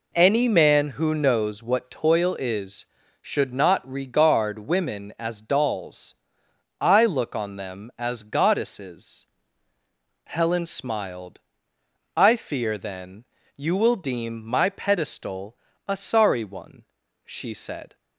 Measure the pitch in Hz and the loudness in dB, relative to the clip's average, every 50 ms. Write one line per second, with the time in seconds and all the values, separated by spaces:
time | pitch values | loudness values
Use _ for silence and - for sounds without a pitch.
0 | _ _ _ 170 175 196 208 233 247 240 214 170 156 151 147 147 143 147 117 120 | _ _ _ 4 6 6 6 4 2 4 4 6 6 6 6 4 2 0 -4 -2
1 | 160 156 156 156 147 135 123 113 107 107 107 107 113 113 127 123 - _ - - | -2 0 0 2 2 2 2 2 0 -2 -4 -6 -2 -2 -2 -2 -2 _ -10 -2
2 | - 156 165 170 175 180 185 - 139 123 113 104 98 98 - - - _ _ _ | 2 2 4 4 2 0 -2 -2 -2 -2 -2 -2 -4 -4 -6 -6 -6 _ _ _
3 | _ _ _ _ _ - - 143 139 127 123 131 143 170 190 - - 131 131 139 | _ _ _ _ _ -4 0 0 0 0 0 2 2 2 2 0 -2 -8 -8 -8
4 | 135 127 117 151 156 160 139 113 107 107 101 107 104 120 165 190 180 135 107 101 | -8 -2 2 4 4 6 4 4 2 0 -4 -6 -4 -2 -2 -2 0 -2 -4 -6
5 | 101 101 - - 117 117 113 104 107 - 139 143 151 135 104 92 87 76 - - | -8 -12 -10 -8 -6 -6 -6 -8 -4 -2 0 2 2 0 -2 -4 -8 -10 -10 -10
6 | - - - _ _ _ _ _ _ _ _ _ _ _ _ _ 143 160 190 214 | -10 -10 -12 _ _ _ _ _ _ _ _ _ _ _ _ _ 2 4 6 6
7 | 233 220 160 135 120 - - 117 104 101 98 98 95 92 92 98 104 120 _ - | 4 4 2 0 -2 -2 -4 -6 -6 -6 -6 -8 -8 -8 -8 -10 -12 -14 _ -6
8 | 120 120 123 101 104 107 - 143 175 214 208 143 107 - - - 98 92 85 82 | -4 -4 -4 -4 -8 -4 0 2 2 2 2 2 0 -2 -4 -4 -6 -12 -12 -10
9 | - - - - - _ _ _ _ _ _ _ _ _ _ _ _ _ _ _ | -8 -8 -8 -10 -12 _ _ _ _ _ _ _ _ _ _ _ _ _ _ _
10 | _ _ _ _ _ - - 160 170 170 175 175 170 165 - - - 123 113 107 | _ _ _ _ _ -8 -2 0 2 2 2 0 0 0 -2 -2 -2 -4 -4 -4
11 | 101 95 90 92 92 90 - - _ _ _ _ _ _ _ _ _ _ _ _ | -4 -6 -8 -10 -12 -14 -16 -20 _ _ _ _ _ _ _ _ _ _ _ _
12 | _ _ _ 160 180 214 247 233 - - 156 127 117 110 107 101 101 104 95 92 | _ _ _ 4 6 6 6 2 -2 -6 -4 -2 0 -2 -2 -2 -4 -8 -8 -8
13 | 92 92 95 104 127 _ _ _ _ _ _ - 139 156 180 196 220 233 240 196 | -10 -12 -14 -18 -20 _ _ _ _ _ _ -6 -2 -2 0 4 4 2 2 2
14 | 165 139 123 120 117 117 113 113 110 110 120 135 170 196 - - - - 202 185 | -2 -4 -2 -2 -4 -4 -6 -8 -6 -2 0 0 0 0 -2 -4 0 0 0 0
15 | 151 - - - - 104 95 95 98 104 _ _ _ _ _ _ _ - 196 - | 0 -4 -4 -6 -6 -6 -6 -6 -10 -12 _ _ _ _ _ _ _ -6 -4 -2
16 | - - - 220 220 196 143 120 110 95 95 92 90 87 - - _ _ _ _ | -2 2 4 4 4 4 4 0 -2 -6 -8 -14 -14 -14 -20 -20 _ _ _ _
17 | _ _ _ _ _ - - - - 117 107 - - - 92 85 80 - _ _ | _ _ _ _ _ -12 -10 -8 -8 -6 -6 -6 -6 -6 -8 -8 -10 -14 _ _
18 | _ _ _ | _ _ _